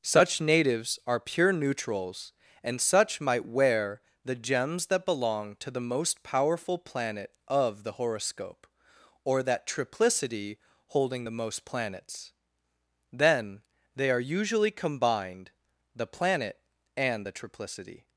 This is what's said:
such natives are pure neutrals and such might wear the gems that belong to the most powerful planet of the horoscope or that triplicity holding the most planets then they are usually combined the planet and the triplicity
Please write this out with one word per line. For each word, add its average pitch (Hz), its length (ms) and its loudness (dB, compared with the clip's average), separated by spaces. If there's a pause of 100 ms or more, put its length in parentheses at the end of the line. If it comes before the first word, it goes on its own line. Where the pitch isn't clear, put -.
such - 400 4
natives 151 640 2
are 120 140 0
pure 185 340 2
neutrals 120 800 -2 (300)
and 120 180 -4
such 214 400 4
might 123 240 0
wear 113 560 2 (240)
the 131 100 -4
gems 131 520 0
that 185 180 0
belong 110 520 -2
to - 140 -10
the 123 100 -6
most 123 420 -2
powerful 165 540 0
planet 113 580 -8 (120)
of 117 360 0
the 104 100 -6
horoscope 113 760 -6 (560)
or 131 200 2
that 127 240 0
triplicity 117 920 -2 (300)
holding 131 380 0
the 113 80 -6
most 113 340 -6
planets - 680 -8 (800)
then 123 520 2 (300)
they 135 160 -2
are 123 120 2
usually 208 500 0
combined 113 800 -2 (420)
the 117 140 -6
planet 170 540 -2 (340)
and 120 300 -2
the 95 80 -6
triplicity 95 720 -12 (100)